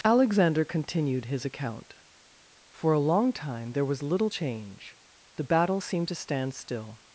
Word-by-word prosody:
Alexander 205 -9 +5
continued 150 -6 -1
his 130 +1 -4
account: 130 -4 -7 0.8
For 160 - +1
a 155 - +5
long 180 - +4
time 120 - -7
there 140 +1 +1
was 140 0 -2
little 185 +9 +1
change 110 - -7 0.4
the 155 - -4
battle 170 +6 +3
seemed 175 -3 -2
to 180 - -2
stand 135 -5 -3
still. 110 -4 -9
150 Hz, 150 wpm, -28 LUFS, 130-175 Hz, 0.8 s, Alexander